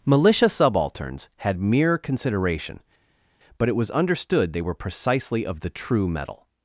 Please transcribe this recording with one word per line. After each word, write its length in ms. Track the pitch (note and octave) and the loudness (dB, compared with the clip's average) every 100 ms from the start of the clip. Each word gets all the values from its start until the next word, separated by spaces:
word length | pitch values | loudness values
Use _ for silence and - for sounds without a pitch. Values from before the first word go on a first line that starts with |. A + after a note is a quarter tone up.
Militia 460 | - C#3 F#3 A3 A3+ | 4 4 6 4 2
subalterns 800 | - D3 F#2+ D2 - C2 C2+ - _ | 4 2 2 -2 -6 -10 -10 -14 _
had 240 | G#2 F#2 | -4 0
mere 340 | G2+ B2 E3 E3 | 2 2 2 0
consideration, 800 | - C3 C3+ G2+ F#2 E2 - - _ _ _ _ _ _ _ - | -2 -4 -2 0 0 -2 -8 -16 _ _ _ _ _ _ _ -2
but 100 | A#2 | 0
it 60 | |
was 160 | A2 G#2+ | 0 0
understood 640 | C#3+ F3+ E3+ - F3 F2+ | 0 0 -2 0 0 2
they 80 | E2+ | -2
were 140 | F2 F2 | -4 -4
precisely 680 | G2 - B2+ C3 - A2+ | -8 -4 -2 -2 -2 -4
of 180 | G2+ E2 | -4 -6
the 80 | F2+ | -8
true 380 | - - A2+ F#2+ | -8 -2 0 2
metal. 380 | D#2+ C#2+ - _ _ | -2 -6 -12 _ _